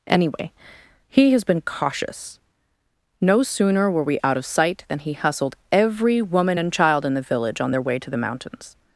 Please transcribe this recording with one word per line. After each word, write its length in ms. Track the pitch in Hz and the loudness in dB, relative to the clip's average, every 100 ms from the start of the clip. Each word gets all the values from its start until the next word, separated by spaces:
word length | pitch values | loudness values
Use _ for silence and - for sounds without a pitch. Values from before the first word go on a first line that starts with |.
| - | 2
Anyway, 440 | 175 165 - 165 _ - - _ _ _ | 2 2 -2 -12 _ -20 -20 _ _ _
he 240 | - 269 | 4 6
has 100 | 254 | 4
been 180 | 190 170 | 2 -2
cautious. 760 | - - 143 - - - - - _ _ _ _ _ _ _ _ | -2 -4 -4 -4 -8 -10 -18 -20 _ _ _ _ _ _ _ _
No 240 | 185 214 | 2 2
sooner 480 | 269 - 196 196 202 | 0 0 2 2 2
were 120 | 165 | 0
we 160 | 143 147 | 0 0
out 140 | 135 131 | 0 -2
of 80 | |
sight 380 | - - 165 - - | -2 0 0 -2 -8
than 120 | 151 | -8
he 140 | 151 | -6
hustled 420 | 147 156 - 135 - _ | -2 -2 -2 -6 -6 _
every 500 | 190 220 214 233 233 | 2 2 0 0 0
woman 380 | 202 180 185 175 | 0 0 0 0
and 160 | 175 | -2
child 320 | - 160 147 | 2 2 2
in 100 | 143 | 0
the 60 | 135 | -4
village 400 | 127 127 117 107 | -2 -2 -2 -2
on 120 | 131 | -2
their 120 | 131 | -2
way 160 | 127 123 | -2 -4
to 120 | - | -4
the 80 | 123 | -4
mountains. 580 | 117 123 - - - _ _ | -4 -6 -12 -18 -20 _ _